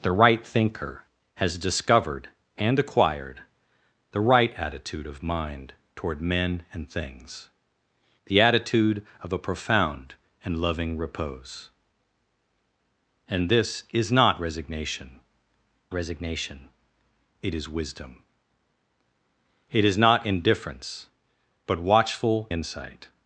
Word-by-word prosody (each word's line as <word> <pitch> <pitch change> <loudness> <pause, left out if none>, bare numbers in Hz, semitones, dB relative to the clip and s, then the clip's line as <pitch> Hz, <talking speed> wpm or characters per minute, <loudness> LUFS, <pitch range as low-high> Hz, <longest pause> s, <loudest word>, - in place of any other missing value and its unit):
The 90 - 0
right 115 +3 +7
thinker 110 - -2 0.3
has 90 -2 -2
discovered 90 - +2 0.3
and 120 +7 +2
acquired 70 - +1 0.7
the 100 - -1
right 120 0 +6
attitude 75 -1 -7
of 70 -2 -13
mind 75 -6 -6 0.2
toward 80 -2 -6
men 90 0 -1
and 80 -4 -10
things, 65 -2 -10 0.8
the 100 +1 +6
attitude 110 -3 +4 0.2
of 90 - -12
a 95 - -2
profound 90 - -1 0.3
and 85 -2 -4
loving 85 -1 -2
repose. 70 -6 -9 1.6
And 90 -2 -1
this 115 0 +2
is 115 0 0
not 130 -7 +6
resignation 80 -5 -7 0.7
resignation, 80 -5 -6 0.8
it - - -3
is 80 -1 -6
wisdom. 75 -5 -9 1.5
It 105 -3 +3
is 105 0 +3
not 115 0 +6
indifference, 95 -4 -1 0.6
but - - -1
watchful 110 +3 +2
insight. 85 -2 -8
85 Hz, 105 wpm, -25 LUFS, 80-110 Hz, 1.6 s, right